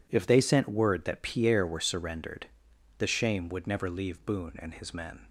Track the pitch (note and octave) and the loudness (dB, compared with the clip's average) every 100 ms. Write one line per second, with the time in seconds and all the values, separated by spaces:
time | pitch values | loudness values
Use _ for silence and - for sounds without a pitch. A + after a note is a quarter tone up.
0 | _ A#2 - B2 B2+ C#3+ - G#2+ A2 F2+ | _ -2 6 6 8 2 2 2 2 2
1 | F#2 D#2+ - B2 A2+ A2 F2 E2 - F2+ | -2 -6 -6 0 4 4 2 -2 -4 -4
2 | E2 E2 - - - - _ _ _ - | -4 -6 -10 -12 -16 -18 _ _ _ -4
3 | G#2 - A#2 G2+ F2 F2+ F#2+ G2+ F#2+ F2 | -2 0 0 0 -4 -6 -2 -2 -2 -4
4 | F#2+ E2 - G2+ E2+ - E2 - - - | -6 -6 -4 -4 -6 -10 -12 -10 -10 -10
5 | E2 - - | -10 -14 -20